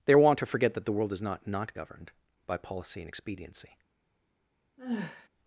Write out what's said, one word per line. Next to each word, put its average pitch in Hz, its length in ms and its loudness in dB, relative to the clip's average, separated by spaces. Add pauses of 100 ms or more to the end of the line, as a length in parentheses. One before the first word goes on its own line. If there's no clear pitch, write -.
They 139 80 8
are 143 60 10
wont 147 200 8
to 131 80 0
forget 120 280 2
that 104 120 -6
the 113 60 0
world 104 200 0
is 95 100 -6
not 101 240 -6
not 101 280 -6
governed 80 400 -14 (340)
by 90 100 -4
policy - 440 -10
and 82 80 -12
expediency. - 680 -14 (1700)